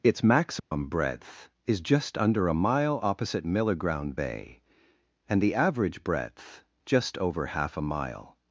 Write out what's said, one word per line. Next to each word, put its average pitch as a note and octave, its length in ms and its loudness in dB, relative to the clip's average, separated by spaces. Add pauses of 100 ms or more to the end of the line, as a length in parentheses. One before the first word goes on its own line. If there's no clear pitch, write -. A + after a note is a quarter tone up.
Its A#2 200 4
maximum A2 640 2
breadth C#2 640 -4 (160)
is G#2+ 120 0
just C#3 380 0
under G#2+ 300 4
a D#2+ 80 2
mile C3 480 2
opposite G2 420 -2
Millerground E2+ 720 0
Bay, A#1 460 -6 (680)
and G2 160 2
the G#2 100 2
average A#2+ 520 -2
breadth - 580 -6 (220)
just - 320 0
over E2 300 -2
half D2+ 320 -4
a - 20 -4
mile. C2+ 560 -6 (140)